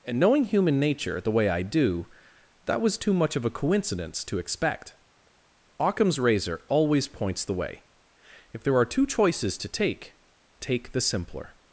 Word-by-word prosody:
And 120 0 -3
knowing 255 - +5
human 190 -9 +3
nature 145 0 -1
the 110 - -1
way 110 -2 +3
I 85 -2 0
do, 95 - 0 0.6
that - - -1
was 225 -4 +2
too 205 - 0
much 160 -4 +1
of - - -2
a 115 - 0
coincidence 140 - -2
to - - -4
expect. - - -3 0.8
Occam's 190 - +2
razor 100 -9 +1
always 150 -1 +3
points 95 -8 -4
the 100 - -3
way. 90 -2 -6 0.7
If 115 0 -12
there 135 - +2
are 120 -1 +5
two 270 - +1
choices 175 - +1
to - - -7
take, - - -3 0.4
take 125 -1 -4
the 130 - -1
simpler. 105 -9 -3
130 Hz, 170 wpm, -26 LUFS, -, 0.8 s, knowing